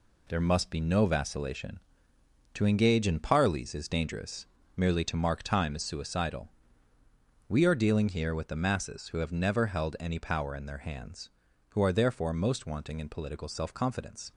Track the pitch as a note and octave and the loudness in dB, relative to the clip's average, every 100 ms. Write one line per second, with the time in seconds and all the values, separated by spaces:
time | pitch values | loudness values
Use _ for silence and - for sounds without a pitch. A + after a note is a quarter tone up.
0 | _ _ _ E2+ E2+ F2+ - E2 D#2+ F#2+ | _ _ _ 0 4 4 2 -2 2 4
1 | G#2 D#2 C#2 D2+ C#2 - - - _ _ | 4 2 -2 -4 -6 -6 -10 -14 _ _
2 | _ _ _ _ _ - G#2 G#2 A2+ A#2 | _ _ _ _ _ 0 2 6 6 6
3 | G2+ D#2+ - C#3+ B2 D2 B1 D2+ D2+ E2 | 2 0 4 4 4 2 -4 -8 -2 -2
4 | D#2+ G#1 - - - _ _ - F#2 E2+ | -2 -6 -10 -14 -16 _ _ 0 2 2
5 | E2 E2 E2+ D#2+ - G#2 D#2+ D2 - D2+ | 0 0 0 0 0 0 0 -4 -6 -6
6 | C#2 F2+ D#2+ - - _ _ _ _ _ | -6 -4 -4 -6 -12 _ _ _ _ _
7 | _ _ _ _ _ C#3 F3 D3 G#2+ G#2+ | _ _ _ _ _ 4 4 4 4 4
8 | G#2 F2 D#2+ D#2+ - D#2 F#2 G2 - - | 2 0 -2 -2 -4 -2 0 0 -2 -10
9 | - E2 D#2+ E2+ F#2 G#2+ A2+ F#2 D#2 D2 | -6 -4 -2 0 2 2 0 0 -2 -4
10 | E2+ E2+ - D#2+ C#2+ C#2 C#2+ C#2+ E2 C#2 | -4 -4 -2 -2 -2 -6 -8 -8 -8 -10
11 | A1 - - _ _ _ _ G#2+ G2 F2+ | -12 -16 -18 _ _ _ _ 0 2 4
12 | B2 - E2 E2 G#2 - - D2+ D2 D#2+ | 2 2 -2 0 0 0 -4 -8 -6 -8
13 | D2+ - D2 C#2+ D2+ - D#2+ - B2+ B2 | -8 -8 -8 -8 -8 -6 -6 -2 -4 -2
14 | D#2+ - - | -10 -16 -16